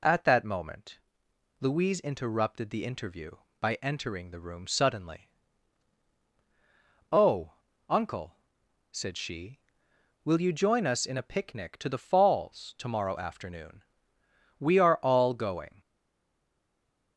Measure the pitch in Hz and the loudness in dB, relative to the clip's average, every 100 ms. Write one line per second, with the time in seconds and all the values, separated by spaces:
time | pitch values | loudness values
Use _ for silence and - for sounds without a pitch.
0 | - 170 - 120 107 92 85 - - - | 2 2 4 4 2 -6 -6 -14 -18 -20
1 | _ _ _ _ _ _ 135 151 185 185 | _ _ _ _ _ _ -2 0 0 -2
2 | 143 139 120 110 110 - 107 113 101 127 | -6 -6 -4 0 -2 -2 -8 -6 -6 -6
3 | 104 90 80 - _ _ 110 113 139 147 | -10 -10 -12 -14 _ _ -2 -2 -4 -4
4 | 127 95 87 85 85 87 95 - 135 113 | -6 -8 -10 -12 -12 -12 -6 2 2 2
5 | 87 - _ _ _ _ _ _ _ _ | -12 -16 _ _ _ _ _ _ _ _
6 | _ _ _ _ _ _ _ _ _ _ | _ _ _ _ _ _ _ _ _ _
7 | _ 202 202 101 78 _ _ _ - 180 | _ 6 6 4 -6 _ _ _ -2 -2
8 | 226 95 78 _ _ _ _ _ _ - | 0 -6 -8 _ _ _ _ _ _ -8
9 | 101 90 - 85 95 135 _ _ _ _ | -8 -8 -10 -10 -12 -18 _ _ _ _
10 | _ _ 156 165 180 151 196 240 160 123 | _ _ -2 0 0 2 2 2 0 -2
11 | - 131 - 196 - 113 87 - - 135 | -2 -6 -4 -6 -6 -10 -10 -8 -6 -6
12 | - 180 196 120 - - - - 120 113 | 2 6 6 4 -2 -14 -18 -10 -4 -2
13 | 95 82 87 - 92 85 76 - _ _ | -2 -4 -6 -8 -12 -12 -14 -18 _ _
14 | _ _ _ _ _ _ 147 185 175 156 | _ _ _ _ _ _ 2 6 6 4
15 | 131 127 127 120 107 87 73 98 _ _ | 4 6 4 2 -4 -4 -10 -20 _ _
16 | _ _ _ _ _ _ _ _ _ _ | _ _ _ _ _ _ _ _ _ _
17 | _ | _